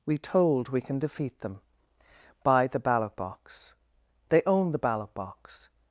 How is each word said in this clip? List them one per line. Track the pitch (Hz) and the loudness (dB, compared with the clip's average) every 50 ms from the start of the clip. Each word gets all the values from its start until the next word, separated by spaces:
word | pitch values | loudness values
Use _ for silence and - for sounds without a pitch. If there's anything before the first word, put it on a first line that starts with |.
| _ | _
We | - 151 | -4 -4
told | 151 - - - 185 180 165 143 127 120 131 | -4 -4 0 2 4 4 4 2 2 0 -2
we | 131 127 | -4 -4
can | - - 135 135 | -2 -2 -4 -4
defeat | 151 147 - - 151 123 _ _ | -4 -6 -4 -6 -8 -8 _ _
them | - 101 98 101 _ _ _ _ _ _ _ _ _ _ _ - - - _ _ _ | -12 -10 -10 -12 _ _ _ _ _ _ _ _ _ _ _ -20 -20 -20 _ _ _
by | 135 131 127 127 | 4 6 6 4
the | 131 - 135 | 2 -2 -2
ballot | - 127 120 117 110 104 _ | 0 2 2 2 0 -2 _
box. | - 92 92 - _ _ - - - - - _ _ _ _ _ _ _ _ _ _ _ _ | -8 -8 -8 -8 _ _ -18 -16 -14 -16 -16 _ _ _ _ _ _ _ _ _ _ _ _
They | - 131 - | 2 2 4
own | 190 190 190 185 170 | 4 2 2 2 0
the | 151 135 | -2 -2
ballot | - 123 113 107 104 - _ | 0 -2 -2 -2 -6 -8 _
box. | - 95 95 - _ _ - - - - - _ _ _ _ | -8 -8 -8 -12 _ _ -20 -18 -18 -18 -20 _ _ _ _